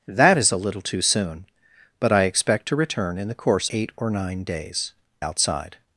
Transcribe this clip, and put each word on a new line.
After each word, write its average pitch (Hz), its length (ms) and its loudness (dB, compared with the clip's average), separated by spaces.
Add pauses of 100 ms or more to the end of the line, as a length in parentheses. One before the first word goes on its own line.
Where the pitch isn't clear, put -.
"That 135 280 6
is 120 160 4
a 95 60 -2
little 98 240 -4
too 92 220 -4
soon, 90 420 -2 (540)
but 117 120 2
I 101 120 6
expect 107 440 0
to - 80 -2
return 101 440 -2
in 101 80 -6
the 113 80 -8
course - 360 0
eight 110 260 -4
or 113 140 -4
nine 92 320 -4
days, 80 500 -8 (280)
outside." 78 560 -4 (200)